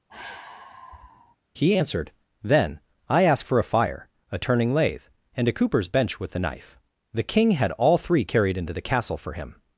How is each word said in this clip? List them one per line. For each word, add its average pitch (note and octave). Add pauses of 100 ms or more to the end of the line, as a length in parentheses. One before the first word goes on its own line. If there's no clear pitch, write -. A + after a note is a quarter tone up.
(1600)
He F3+
answered: A#2 (300)
'Then G2+ (280)
I E3
ask D#3
for B2+
a G#2
fire, A2 (200)
a G2
turning A#2+
lathe, A#2 (300)
and A#2+
a A2+
cooper's C3
bench B2+
with F#2
the -
knife.' - (340)
The A2+
King A3+
had B2
all D3+
three E3
carried F#2+
into E2+
the E2+
castle A#2
for -
him. C2+ (240)